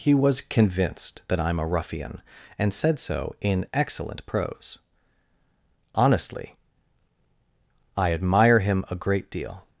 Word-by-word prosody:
He 145 -1 +4
was 140 -1 +4
convinced 95 -6 0
that 90 - -1
I'm 85 0 -1
a 80 - -3
ruffian, 85 0 -6 0.3
and 105 -1 +1
said 155 +8 +3
so - - +1
in 95 -3 -1
excellent - - -1
prose. - - -5 1.1
Honestly, - - +1 1.4
I 90 -3 +1
admire 100 +8 +5
him 100 -2 0
a 90 - -5
great 100 +1 -2
deal. - - -9
95 Hz, 120 wpm, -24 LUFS, 90-115 Hz, 1.4 s, admire